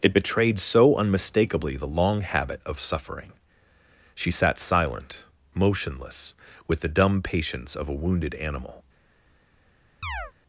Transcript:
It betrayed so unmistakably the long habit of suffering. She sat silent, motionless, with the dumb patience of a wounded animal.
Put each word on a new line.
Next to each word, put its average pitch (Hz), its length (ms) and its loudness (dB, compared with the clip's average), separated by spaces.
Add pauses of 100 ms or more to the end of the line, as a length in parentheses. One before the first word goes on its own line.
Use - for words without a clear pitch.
It 101 140 4
betrayed 113 460 2
so 131 360 6
unmistakably 95 800 2
the 67 120 -6
long 92 340 0
habit 69 440 -4
of - 140 -8
suffering. - 540 -6 (800)
She - 160 -2
sat 87 300 2
silent, 78 680 -2 (300)
motionless, 85 800 -2 (320)
with 78 140 -2
the 80 60 -4
dumb 95 360 4
patience 76 520 -4
of 73 140 -6
a 71 40 -4
wounded 80 420 -2
animal. 71 480 -10 (1700)